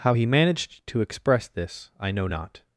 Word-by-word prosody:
How 125 Hz, -1 st, +4 dB
he 115 Hz, -1 st, +3 dB
managed 155 Hz, +7 st, +2 dB
to 120 Hz, -4 st, -1 dB
express 115 Hz, +3 st, +1 dB
this 85 Hz, 0 st, -9 dB
I 100 Hz, -1 st, -3 dB
know 95 Hz, -1 st, -1 dB
not. 85 Hz, -3 st, -7 dB
115 Hz, 195 wpm, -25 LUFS, 95-130 Hz, -, How